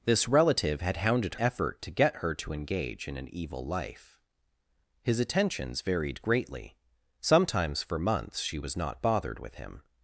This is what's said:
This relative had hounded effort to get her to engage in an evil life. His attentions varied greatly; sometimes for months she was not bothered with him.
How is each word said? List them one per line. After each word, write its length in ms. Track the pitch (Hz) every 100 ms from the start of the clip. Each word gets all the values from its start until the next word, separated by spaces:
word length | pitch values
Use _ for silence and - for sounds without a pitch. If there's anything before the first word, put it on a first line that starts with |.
This 220 | - 113 -
relative 540 | 143 165 127 80 76
had 160 | 85 85
hounded 380 | 107 123 95 -
effort 440 | 117 - 78 -
to 80 | -
get 260 | 80 143 -
her 180 | 85 78
to 180 | -
engage 540 | 76 76 92 64 53 -
in 80 | 67
an 120 | 67
evil 360 | 85 78 64 65
life. 540 | 90 64 - - _ _ _ _ _ _ _ _ _
His 180 | - 117
attentions 640 | 120 185 202 - 65 64
varied 400 | - 90 73 65
greatly; 560 | 107 120 - 64 52 _ _ _ _ _
sometimes 600 | - 160 185 98 80 71
for 160 | - 80
months 440 | 95 98 55 -
she 180 | - 78
was 160 | 69 85
not 260 | 78 -
bothered 380 | 113 107 69 -
with 160 | 60 -
him. 280 | 50 50 _ _